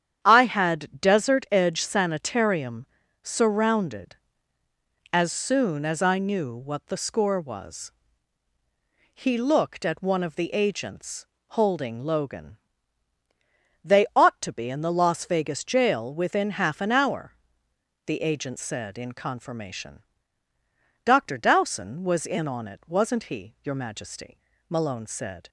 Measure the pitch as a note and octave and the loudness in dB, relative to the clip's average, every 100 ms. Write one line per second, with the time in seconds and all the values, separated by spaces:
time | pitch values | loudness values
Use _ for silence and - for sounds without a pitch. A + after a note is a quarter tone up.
0 | _ _ G3+ A#3 B3 G#3 F3+ D#3+ D3+ C#3 | _ _ 8 8 8 2 2 0 -6 2
1 | F#3+ G#3+ A#3+ C4+ - G3 F3+ E3 - G#3 | 6 6 4 0 2 2 2 0 -2 0
2 | F3 D#3 - B3 G#3+ F3 B2+ A2+ C3+ _ | 0 -2 -2 0 2 0 -4 -10 -14 _
3 | _ _ - - A3+ G#3 A3 A3 F3 G#2 | _ _ -12 0 2 2 2 2 -2 -6
4 | - - _ _ _ _ _ _ _ _ | -14 -20 _ _ _ _ _ _ _ _
5 | _ F3 F3 - - C4+ A3+ D3 D3+ D#3+ | _ 0 0 -2 0 0 2 0 -2 0
6 | F#3 F#3+ G3 G3 C3+ A#2 C3+ D3 _ F#3+ | 0 2 -2 -2 -4 -8 -8 -8 _ -8
7 | - A#3 G3+ F#3+ C#3+ G2+ E2+ - - _ | -4 0 0 -2 -4 -10 -12 -16 -18 _
8 | _ _ _ _ _ _ _ _ _ _ | _ _ _ _ _ _ _ _ _ _
9 | _ _ C4 A#3 B3+ D4+ D#3 - F3 D#3+ | _ _ -2 0 2 2 2 -2 -4 -2
10 | F#3 F#3+ F3 D#3+ E3+ G#3 G#3 F#3+ G#2 G2 | -2 -2 -2 -4 -4 0 -2 -2 -10 -12
11 | - - - _ _ - G#3 E3+ B2 A2+ | -14 -14 -16 _ _ 0 0 0 -6 -6
12 | C#3+ D#3 C#3 F2+ D2+ G#2+ _ _ _ _ | -2 -2 -2 -10 -14 -20 _ _ _ _
13 | _ _ _ _ _ _ _ _ D#3+ G3+ | _ _ _ _ _ _ _ _ 4 6
14 | G#3 C4 E4+ _ - B2 A#2+ C3+ E3 F3 | 6 6 6 _ -10 -6 -6 -4 -2 2
15 | F3 E3+ - E3+ D3+ C#3+ - B3+ B3 B2+ | 2 2 -2 -2 0 -6 0 2 2 0
16 | A#2 D3+ F3+ G3+ G3+ F3+ E3+ - G3+ B3+ | -4 -4 -2 0 -2 0 -2 -2 0 2
17 | C#4 A2 - _ _ _ _ _ _ _ | 2 -2 -10 _ _ _ _ _ _ _
18 | - D#3 D#3 D3+ C3+ A#2+ - C3+ G#2 A2 | -6 -2 -2 -2 -6 -10 -8 -8 -8 -10
19 | B2 B2 D3 B2 - A#2+ G2 - - D2 | -10 -8 -8 -8 -10 -10 -10 -12 -14 -18
20 | _ _ _ _ _ _ _ _ _ _ | _ _ _ _ _ _ _ _ _ _
21 | - C4+ - B2 G#3 E4+ E4+ - F#2+ D3 | 2 2 2 -2 4 4 2 -6 -8 -6
22 | F#3 F3 - E3+ D#3 B2 G#2+ G2 - F3+ | -2 -2 -2 -4 -4 -6 -8 -14 -4 0
23 | A3+ A#3 - A#2+ G2+ _ C#3+ C3+ A#2+ G#2+ | 0 -2 -4 -10 -10 _ -8 -6 -8 -10
24 | - - - _ _ _ _ E3 D#3 A#2+ | -14 -16 -18 _ _ _ _ -2 -2 -4
25 | G#2+ - A2 F#2+ - | -8 -8 -8 -10 -16